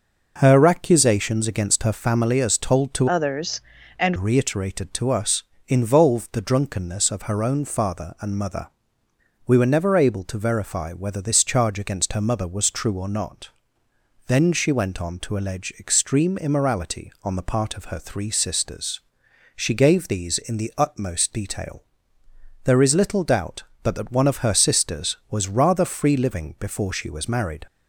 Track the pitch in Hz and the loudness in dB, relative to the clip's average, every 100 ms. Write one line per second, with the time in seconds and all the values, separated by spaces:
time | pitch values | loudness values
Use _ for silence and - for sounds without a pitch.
0 | _ _ _ - 135 135 160 175 - 165 | _ _ _ 4 6 8 6 4 4 4
1 | 127 104 - 110 110 107 104 - 113 104 | 6 2 0 -2 -2 -2 0 0 0 0
2 | 123 117 117 131 120 - - 131 139 - | 0 2 2 0 0 -2 2 2 2 0
3 | 131 175 143 139 170 - _ - - - | 2 2 0 -4 -6 -8 _ -20 -20 -4
4 | 185 123 101 127 - 104 95 - 90 - | -2 0 2 2 0 -4 -6 -6 -8 -4
5 | 120 117 101 - _ _ - 127 110 143 | -2 0 -2 -4 _ _ 0 0 4 6
6 | 165 120 - 117 95 131 139 104 87 92 | 6 4 -2 -8 0 0 0 -4 -6 -2
7 | - 104 - 104 117 143 143 - 104 87 | -2 -2 -4 -2 0 -2 -2 -2 -2 -4
8 | 80 - 104 101 101 - - _ _ _ | -12 -8 -6 -4 -4 -6 -12 _ _ _
9 | _ _ _ _ - 123 123 151 196 190 | _ _ _ _ 4 4 6 2 2 4
10 | 135 107 92 107 113 113 95 92 80 87 | 4 2 -8 -4 -2 -2 -2 -6 -8 -8
11 | 98 98 98 - - 131 113 104 104 98 | -6 -6 -2 0 2 0 0 -2 -6 -4
12 | - 107 107 117 90 95 - - 120 92 | -4 -2 -2 -2 -4 -4 -4 -2 -4 -4
13 | 95 104 90 - - _ _ _ _ _ | -4 -4 -6 -10 -20 _ _ _ _ _
14 | _ _ - 127 170 160 - 127 95 90 | _ _ 0 4 4 2 0 0 0 -4
15 | 87 90 - 104 98 92 - - - - | -8 -8 -6 -4 -4 -6 -10 -14 -2 -2
16 | - 135 170 190 151 143 139 104 - - | 2 2 2 0 0 2 2 0 -4 -10
17 | - _ 104 92 - 110 110 - - 90 | -12 _ -6 -4 -2 -2 -2 -6 -10 -12
18 | - 101 104 - - - - - - - | -10 -8 -4 -4 -2 -4 -6 -8 -10 -10
19 | _ _ _ _ _ - - 113 139 180 | _ _ _ _ _ -8 -4 4 4 4
20 | - 95 87 - - 110 110 - 147 - | 0 -6 -4 -6 -4 -4 -4 -2 -2 -2
21 | 98 87 - 120 98 - - - _ _ | -6 -4 -4 -4 -8 -8 -10 -14 _ _
22 | _ _ - - - - - 127 135 160 | _ _ -20 -20 -20 -6 2 4 6 4
23 | 202 202 170 113 78 - - _ 117 95 | 2 0 2 0 0 -12 -20 _ -4 -4
24 | 107 127 139 - 117 98 - - - 76 | -2 2 2 2 0 2 2 2 -2 -4
25 | - - _ 107 95 104 156 185 175 - | -6 -8 _ -4 -2 2 2 2 0 2
26 | 147 143 127 87 76 - 101 - 98 - | 2 4 0 -2 -8 -8 -8 -4 -4 -4
27 | 85 76 92 120 95 78 - _ | -8 -8 -4 -2 -2 -6 -14 _